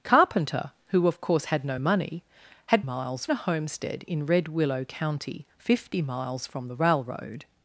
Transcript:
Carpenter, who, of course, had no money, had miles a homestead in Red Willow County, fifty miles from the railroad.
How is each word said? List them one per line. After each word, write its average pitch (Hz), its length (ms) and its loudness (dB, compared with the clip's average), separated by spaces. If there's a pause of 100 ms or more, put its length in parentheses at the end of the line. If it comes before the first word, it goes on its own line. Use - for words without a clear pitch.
Carpenter, 226 680 2 (160)
who, 175 200 4
of 170 140 0
course, 160 240 2
had 147 180 0
no 135 160 -4
money, 165 460 0 (420)
had 208 180 4
miles 131 500 -6
a 285 40 4
homestead - 720 -4
in 151 200 -2
Red 165 220 2
Willow 143 360 0
County, 151 640 -6 (100)
fifty - 440 0
miles 131 460 -4
from 127 200 -8
the 123 80 -8
railroad. 139 720 0 (200)